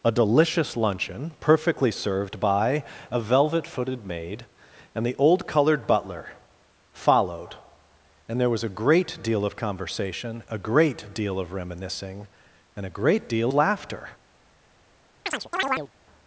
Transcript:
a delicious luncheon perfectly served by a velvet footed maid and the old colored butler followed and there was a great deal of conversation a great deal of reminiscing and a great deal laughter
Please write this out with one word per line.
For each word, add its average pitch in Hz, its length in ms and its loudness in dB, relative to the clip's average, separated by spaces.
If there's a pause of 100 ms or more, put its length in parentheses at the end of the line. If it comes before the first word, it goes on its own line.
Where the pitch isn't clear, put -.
a 117 80 4
delicious 123 640 4
luncheon 110 640 -2
perfectly 151 520 4
served 98 480 -2
by 110 440 2 (280)
a 123 80 0
velvet 143 480 2
footed 127 360 -4
maid 90 440 -8 (480)
and 110 100 -2
the 120 120 0
old 165 300 4
colored 147 380 2
butler 95 460 -2 (600)
followed 98 640 2 (720)
and 120 140 -2
there 123 80 2
was 113 140 0
a 113 60 -4
great 131 520 2
deal 107 240 0
of 101 100 -4
conversation 104 920 -6
a 110 80 -6
great 117 560 0
deal 101 240 -2
of 90 160 -6
reminiscing 95 720 -10 (500)
and 101 100 -8
a 95 40 -8
great 120 400 0
deal 117 240 0
laughter 165 560 0 (2250)